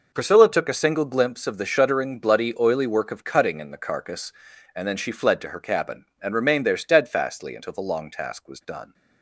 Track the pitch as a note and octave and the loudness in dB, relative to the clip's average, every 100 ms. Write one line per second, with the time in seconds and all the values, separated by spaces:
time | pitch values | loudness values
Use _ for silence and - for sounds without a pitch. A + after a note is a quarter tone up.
0 | _ - B2 G#3 A3 E3+ D#3+ B2+ D#3 D#3 | _ -8 4 8 8 6 -2 0 0 0
1 | C#3+ C3 B2 A#2+ - G2 G2 - C3+ C3+ | -2 0 0 0 -8 -6 -2 2 2 2
2 | C3 B2 G#2+ G#2+ A#2 A#2 A#2 C3 C3 G#2+ | -4 -4 2 2 2 2 2 2 2 0
3 | G#2+ G#2 - D#3+ A2+ D#2 D2 C#2+ - D2+ | -2 -8 0 2 2 -4 -12 -12 -8 -8
4 | - F2 - _ - - _ F2+ G2 G2 | -8 -12 -12 _ -20 -20 _ -8 -6 -4
5 | - - A#2+ G#2+ D2+ E2+ - F#2+ - B1 | -6 0 0 0 -4 -12 -4 -4 -4 -10
6 | _ _ G2 A2 C3 D3+ A2+ F#2+ - D#3+ | _ _ -6 -2 0 0 0 -2 4 4
7 | C3 F2 C2+ - C#2+ A1+ - - F#2+ D#2+ | 4 -4 -4 -8 -12 -12 -12 -8 -4 -4
8 | D#2 - C2 - - C2+ - D2+ G#1+ _ | -6 -10 -10 -12 -16 -16 -12 -14 -14 _
9 | _ _ | _ _